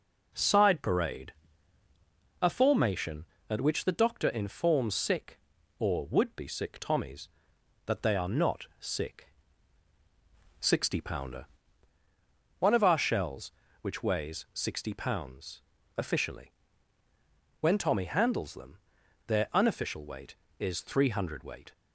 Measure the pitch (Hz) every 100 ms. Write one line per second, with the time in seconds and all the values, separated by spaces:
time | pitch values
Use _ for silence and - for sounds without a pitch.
0 | _ _ _ - - 202 208 165 - 90
1 | 80 65 65 - _ _ _ _ _ _
2 | _ _ _ _ 175 - 269 254 117 92
3 | - 76 - _ _ 110 135 156 - 170
4 | 226 - 147 113 101 - 170 151 117 -
5 | - 180 - - _ _ _ _ 107 85
6 | 73 120 - - - - - - - 151
7 | 73 69 - _ _ _ _ _ - 110
8 | 113 98 90 117 156 - - _ - -
9 | 92 - - _ _ _ _ _ _ _
10 | _ _ _ _ - _ - 175 - 82
11 | - 76 67 64 65 _ _ _ _ _
12 | _ _ _ _ _ _ 190 233 196 160
13 | - 107 82 67 - _ _ _ 101 -
14 | 107 90 76 78 - - - - 110 101
15 | 127 101 67 65 - - _ _ _ -
16 | - 160 - 57 - _ _ _ _ _
17 | _ _ _ _ _ _ 160 202 170 107
18 | 90 143 240 151 76 - 64 - _ _
19 | _ _ - 107 110 180 233 - - 78
20 | 73 67 69 - _ _ 98 87 - 135
21 | 139 104 90 73 71 62 - _ _